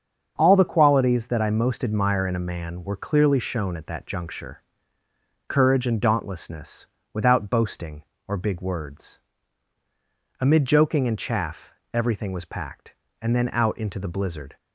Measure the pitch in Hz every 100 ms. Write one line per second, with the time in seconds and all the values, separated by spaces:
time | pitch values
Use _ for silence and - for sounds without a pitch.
0 | _ _ _ - 160 190 190 170 147 139
1 | 127 123 - 117 107 107 120 - 113 107
2 | 101 98 95 92 87 87 85 87 87 101
3 | - 147 147 139 - 117 98 85 78 82
4 | - 92 85 - 67 67 _ _ _ _
5 | _ _ _ _ _ 139 131 135 123 113
6 | 110 110 101 92 - 80 76 - - _
7 | _ 107 123 127 104 120 110 - 80 76
8 | _ _ - 98 104 87 92 87 73 71
9 | - - _ _ _ _ _ _ _ _
10 | _ _ _ _ 131 156 131 147 156 147
11 | 123 110 - 110 80 - - _ _ 117
12 | 117 107 101 92 - 98 71 - - _
13 | _ _ 113 120 123 117 113 - 107 98
14 | 92 95 95 82 69 - _